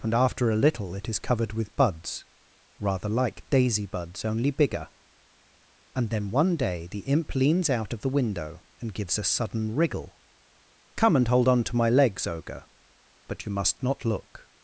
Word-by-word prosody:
And 115 0 -1
after 125 0 +3
a 110 - +1
little 110 - +1
it 100 +1 -8
is 110 - -1
covered 115 -3 -1
with 110 -1 -5
buds, 90 - 0 0.5
rather 100 0 -2
like 120 +2 -2
daisy 125 -6 +3
buds 90 0 -7
only 115 +6 0
bigger. 145 +1 0 1.1
And 120 -4 -1
then 105 -3 -3
one 160 +8 +3
day 90 - -3
the 100 +3 -8
Imp 145 +7 -1
leans 155 +6 +3
out 115 -6 -1
of 115 -3 -6
the 135 - -1
window 95 - -2 0.2
and 115 -4 -7
gives 100 0 -1
a 105 - -4
sudden 110 +2 0
wriggle. 165 +1 -2 0.7
"Come 225 -8 +5
and 125 -3 +4
hold 125 +1 +4
on 125 -2 +5
to 120 - -4
my 115 -1 +3
legs, 125 -6 +4
Ogre, 85 -1 -8 0.6
but - - -8
you 105 - -5
must 100 +6 +1
not 130 -1 -2
look." 110 -4 -5
115 Hz, 180 wpm, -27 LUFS, 100-130 Hz, 1.1 s, Come